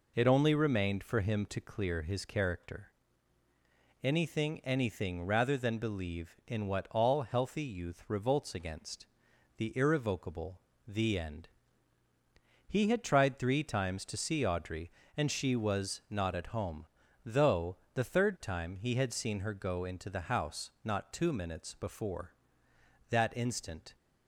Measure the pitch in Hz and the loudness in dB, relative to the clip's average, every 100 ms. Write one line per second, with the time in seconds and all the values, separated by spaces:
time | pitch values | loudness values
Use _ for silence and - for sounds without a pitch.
0 | _ - 120 135 151 151 151 113 98 98 | _ 2 6 6 6 4 4 4 2 0
1 | - 117 98 104 101 - - - 95 85 | 0 0 2 0 -2 -6 -8 -4 -2 -2
2 | 80 98 - 107 92 87 - - 101 _ | -2 -6 -2 0 0 -2 -10 -14 -16 _
3 | _ _ _ _ _ _ _ _ _ _ | _ _ _ _ _ _ _ _ _ _
4 | 127 160 160 160 151 160 131 131 123 - | 0 2 0 0 -2 -2 -2 2 0 0
5 | 98 87 87 110 127 139 120 113 117 101 | -2 -2 2 2 4 2 0 -2 -4 -4
6 | 90 85 82 - - 117 101 95 - 113 | -4 -6 -8 -14 -8 -4 -2 -2 0 2
7 | 117 147 117 123 131 - 147 92 87 87 | 4 2 0 -2 0 -4 -6 -6 -6 -8
8 | - 104 113 143 - 92 82 78 - - | -4 0 2 2 0 -8 -8 -8 -10 -14
9 | - _ _ _ _ _ 110 127 139 156 | -16 _ _ _ _ _ -4 2 2 2
10 | 113 92 - 80 82 90 _ _ - 104 | 0 -2 -4 -8 -8 -10 _ _ -6 0
11 | 113 95 78 78 85 _ _ _ _ _ | 2 2 -2 -10 -14 _ _ _ _ _
12 | _ _ _ _ _ _ - 196 214 233 | _ _ _ _ _ _ -2 2 2 2
13 | - 143 139 131 123 139 151 107 95 95 | 4 6 6 2 0 0 0 0 0 -2
14 | - - - 160 110 85 - 80 82 - | -6 -6 -2 0 2 0 -2 -8 -8 -14
15 | - - 147 - 135 123 107 101 98 - | -10 -2 -2 0 0 2 2 2 -2 -8
16 | _ 104 95 90 - 113 95 78 78 _ | _ -2 0 -2 -4 -4 -4 -6 -12 _
17 | _ _ 117 120 147 90 85 - _ - | _ _ -2 4 6 4 0 -8 _ -4
18 | 123 185 208 185 - 90 82 95 120 120 | 0 2 2 0 -6 -4 -4 -4 -2 0
19 | 131 - 117 101 104 101 98 90 90 92 | 0 -2 -2 -2 -4 -4 -4 -2 -4 -6
20 | 104 95 85 120 76 - - _ 113 101 | -6 -6 -2 -2 -2 -8 -14 _ -4 -4
21 | - - 170 123 85 80 - - 101 - | -4 -4 -2 -2 -6 -8 -10 -8 -10 -6
22 | 107 85 87 _ _ _ _ _ _ _ | -6 -6 -10 _ _ _ _ _ _ _
23 | _ 117 113 120 120 110 - 82 - - | _ 2 2 0 -4 -4 -8 -12 -14 -20
24 | _ _ | _ _